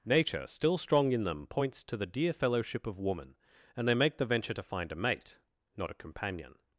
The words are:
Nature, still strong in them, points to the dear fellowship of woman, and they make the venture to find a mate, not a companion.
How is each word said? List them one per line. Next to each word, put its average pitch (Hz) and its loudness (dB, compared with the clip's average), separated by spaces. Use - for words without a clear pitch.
Nature, 113 2
still 170 0
strong 143 4
in 117 2
them, 76 -2
points - -2
to - -6
the 101 -2
dear 147 -2
fellowship 120 0
of 98 -6
woman, 87 -2
and 120 0
they 120 4
make 139 4
the 135 2
venture 113 0
to - -4
find 87 -4
a 76 -6
mate, 107 -2
not 90 -4
a - -12
companion. 80 -8